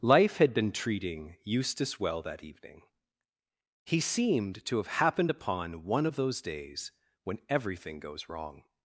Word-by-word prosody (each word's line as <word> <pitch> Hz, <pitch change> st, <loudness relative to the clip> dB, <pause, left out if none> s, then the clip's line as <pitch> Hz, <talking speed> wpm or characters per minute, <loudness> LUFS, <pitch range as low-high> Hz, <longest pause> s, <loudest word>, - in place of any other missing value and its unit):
Life 165 Hz, -, +8 dB
had 130 Hz, -, +6 dB
been 110 Hz, -2 st, +3 dB
treating 90 Hz, -6 st, -4 dB
Eustace 130 Hz, +4 st, -1 dB
well 80 Hz, 0 st, -2 dB
that -, -, -9 dB
evening. 75 Hz, -2 st, -18 dB, 1.0 s
He 165 Hz, -, +2 dB
seemed 125 Hz, -, +1 dB
to 120 Hz, -, 0 dB
have 105 Hz, -, -1 dB
happened 165 Hz, +1 st, +3 dB
upon 85 Hz, -, -3 dB
one 145 Hz, -, +2 dB
of 160 Hz, -2 st, 0 dB
those 130 Hz, -2 st, 0 dB
days 70 Hz, -1 st, -7 dB, 0.3 s
when -, -, -5 dB
everything 95 Hz, -, -2 dB
goes 75 Hz, +1 st, -10 dB
wrong. 80 Hz, -3 st, -10 dB
105 Hz, 150 wpm, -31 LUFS, 80-140 Hz, 1.0 s, Life